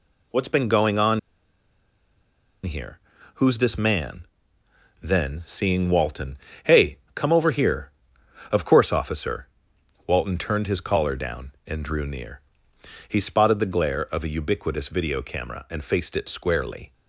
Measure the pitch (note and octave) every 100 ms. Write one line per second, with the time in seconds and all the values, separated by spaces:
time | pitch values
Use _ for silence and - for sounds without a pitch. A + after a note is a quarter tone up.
0 | _ _ _ B2 C3 D3+ A#2 G#2+ G#2+ G#2
1 | G#2+ A2 _ _ _ _ _ _ _ _
2 | _ _ _ _ _ _ E2 C#2+ A1 -
3 | _ _ - - C3 A2+ A#2+ - A2 G2
4 | C2+ - - _ _ _ _ _ _ _
5 | E2 F#2 C#2 D2+ E2 - G2 F#2 F2 F2
6 | D2+ - C#2 C#2+ - - - D#3+ D2+ -
7 | _ - D3 E3 D#3+ C#3 G#2+ C#2 C2+ _
8 | _ _ _ - - G#2 - D#3 - D#2
9 | - - - A1 - _ _ _ _ _
10 | - F2+ G2 E2+ - G#2+ G2 F#2+ - F2
11 | D2+ C2 B1+ A#1+ C2 _ - D#2 D2+ D#2
12 | C#2+ C2+ A1+ - _ _ _ _ - -
13 | - G#2+ - G#2+ G#2+ G#2 G2+ F2+ D#2 C#2
14 | - E2+ D2+ E2 D2+ G#2 - D#2+ - F2+
15 | D#2+ C2+ C2 C2 A#1+ A1 - E2 - F#2
16 | - - - - F2 E2 A#1 - - _